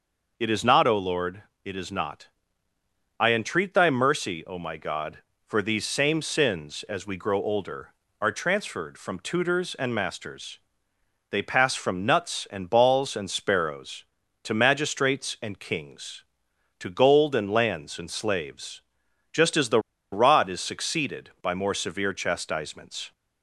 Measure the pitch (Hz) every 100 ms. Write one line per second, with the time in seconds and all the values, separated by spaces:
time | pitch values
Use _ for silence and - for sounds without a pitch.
0 | _ _ _ _ 113 107 120 143 143 107
1 | 92 90 90 98 - _ 98 95 87 95
2 | 76 80 - _ _ _ _ _ _ _
3 | _ _ 113 117 107 170 196 202 175 127
4 | 135 151 110 82 - 92 82 78 82 76
5 | 78 - _ _ _ 110 101 110 - -
6 | 143 160 - - 135 90 76 - - 98
7 | 95 92 104 101 104 104 87 69 67 _
8 | _ _ 107 104 170 202 - - 76 69
9 | - 90 - 175 175 180 180 - 127 113
10 | 90 - 78 69 - - _ _ _ _
11 | _ _ _ 101 98 131 131 - - 92
12 | 104 165 - - - 101 90 113 127 131
13 | 135 107 95 - - 95 80 69 65 -
14 | _ _ _ _ - 110 123 139 147 -
15 | 135 135 - - 110 98 - 90 73 64
16 | - - _ _ _ _ _ _ 101 90
17 | 131 147 151 131 101 113 117 85 73 -
18 | 85 - 107 95 71 65 - - _ _
19 | _ _ _ - 165 165 120 117 - _
20 | _ 98 123 151 95 90 - 98 - 170
21 | 127 73 - _ 92 90 98 95 98 92
22 | 98 92 98 85 - 80 76 - 73 -
23 | - _ _ _